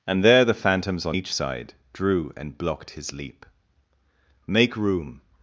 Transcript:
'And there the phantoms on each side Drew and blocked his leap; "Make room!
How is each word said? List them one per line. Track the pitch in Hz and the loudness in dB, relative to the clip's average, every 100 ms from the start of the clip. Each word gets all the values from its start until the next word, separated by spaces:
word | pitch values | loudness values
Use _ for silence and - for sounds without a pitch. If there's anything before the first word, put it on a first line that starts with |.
| - | -2
'And | 95 | 2
there | 104 127 | 6 6
the | 117 | 4
phantoms | 107 101 95 95 90 | 2 2 0 -2 -4
on | 82 | -4
each | 90 95 | -4 -4
side | - 69 64 57 _ _ | -6 -6 -6 -12 _ _
Drew | - 95 92 71 - | -4 0 0 -2 -10
and | 76 - | -12 -6
blocked | 82 76 - | -6 -6 -10
his | - 73 | -14 -12
leap; | 71 69 - - _ _ _ _ _ _ _ _ _ - | -12 -14 -16 -20 _ _ _ _ _ _ _ _ _ -2
"Make | 104 120 113 | 2 4 2
room! | 104 90 71 60 _ _ | 0 0 -4 -16 _ _